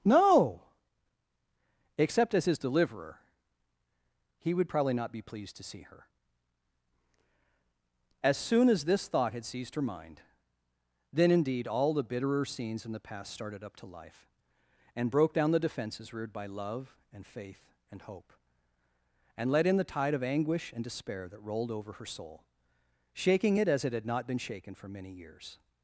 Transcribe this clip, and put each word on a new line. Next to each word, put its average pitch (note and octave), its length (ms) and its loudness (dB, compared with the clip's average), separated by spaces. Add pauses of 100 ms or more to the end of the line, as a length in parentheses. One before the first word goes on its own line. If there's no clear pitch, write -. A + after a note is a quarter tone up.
No! B3 600 8 (1300)
except A3 360 4
as F#3 120 4
his E3 120 2
deliverer, B2 640 -2 (1200)
he E3+ 160 -2
would F3 140 2
probably C#3 240 2
not A#2+ 180 -2
be A2+ 100 -8
pleased G#2 340 -12
to - 80 -16
see - 180 -14
her. D2 260 -20 (2250)
As C3+ 140 4
soon A#3+ 320 4
as E3+ 160 2
this F#3 220 0
thought B2 260 0
had A#2 120 -10
seized B2 300 -10
her D3+ 80 -2
mind, E2 400 -8 (920)
then, E3+ 160 4
indeed, C3 380 2
all C3 260 2
the D3 100 0
bitterer C3+ 400 -2
scenes A2+ 440 -6
in A2+ 40 -8
the A2 80 -6
past G2+ 320 -12
started G#2 320 -10
up G2+ 120 -14
to - 100 -16
life, E2 420 -18 (680)
and A#2+ 160 0
broke D3+ 220 4
down D#3 180 2
the E3 80 4
defenses A#2 520 -6
reared A2+ 220 -8
by G#2 140 -8
love, G2+ 480 -8 (180)
and G2 100 -14
faith, - 460 -16 (220)
and G2 120 -16
hope, F#2+ 300 -16 (1040)
and A#2+ 140 0
let D#3 160 4
in F#3+ 100 4
the F#3+ 60 2
tide D3 320 0
of B2+ 80 -2
anguish D3+ 500 -2
and A#2 100 -6
despair G2+ 440 -8
that G#2 160 -16
rolled A2 260 -4
over G#2+ 240 -8
her A2+ 120 -16
soul, D#2+ 400 -14 (680)
shaking F#3+ 440 2
it G#3 120 2
as C#3+ 160 2
it B2+ 80 0
had A2 140 -4
not A#2 200 -2
been B2 120 -4
shaken G2 360 -10
for G2+ 140 -16
many F#2+ 240 -12
years. - 460 -18 (260)